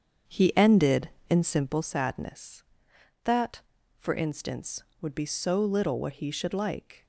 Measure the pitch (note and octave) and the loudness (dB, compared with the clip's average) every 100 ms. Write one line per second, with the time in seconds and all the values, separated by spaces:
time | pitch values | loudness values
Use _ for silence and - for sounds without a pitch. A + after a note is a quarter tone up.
0 | _ _ _ - F#3+ - G#3+ G#3 D3 C3 | _ _ _ 2 2 6 6 8 6 2
1 | - - - E3+ E3 D3+ C#3 D3+ - D3+ | -2 -18 0 0 2 -2 0 -4 -4 -4
2 | C3 - - - - - _ _ _ _ | -4 -4 -12 -12 -20 -20 _ _ _ _
3 | _ _ - A#3+ A#3 - _ _ _ _ | _ _ 0 0 0 -8 _ _ _ _
4 | - - D#3 C#3+ - B2+ - - _ _ | -4 -2 -2 -4 -8 -8 -10 -14 _ _
5 | D#3+ C#3+ D3+ - F3+ F#3+ G#3 G3 F#3 A#2 | -10 -6 -6 -6 -2 0 0 0 -2 -2
6 | C#3+ - D3 D3 F3 F#3+ G#3 C#3 _ - | -6 -6 -8 -6 -6 -4 -4 -6 _ -20